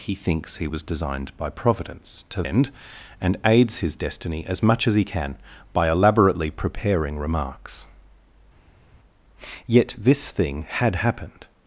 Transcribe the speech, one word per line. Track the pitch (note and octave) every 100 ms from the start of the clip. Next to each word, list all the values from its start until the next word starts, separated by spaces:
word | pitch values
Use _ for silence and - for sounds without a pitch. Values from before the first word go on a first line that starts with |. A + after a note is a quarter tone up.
He | -
thinks | F#2+ - D#2+ - -
he |
was | D#2 D2+
designed | - D#2 D2+ C#2 C2+ -
by | D#2
Providence | - A#2+ A2 - - - - -
to | G2
end, | - F#2+ C#3 - - - - -
and | F#2 F2+
aids | G#2+ A#2 B2 -
his | E2
destiny | - D2+ - F2 D#2+
as | E2 F#2
much | G#2+ A2+ -
as |
he | G#2
can | G2+ F#2 C#2+ C2 - - -
by | F2 E2
elaborately | E2 G#2 G#2+ F#2+ E2+ D#2+
preparing | - F2+ - G#2 F2+ D2 D2
remarks. | D2+ E2 C#2 - - - - - - - _ _ _ _ _ _ _ - _ _ _ - - - -
Yet | A#2 - -
this | G#2+ C#3+ -
thing | - D#2 C#2+
had | D2+ - A#2+
happened. | F2+ A#2 - D2+ - - _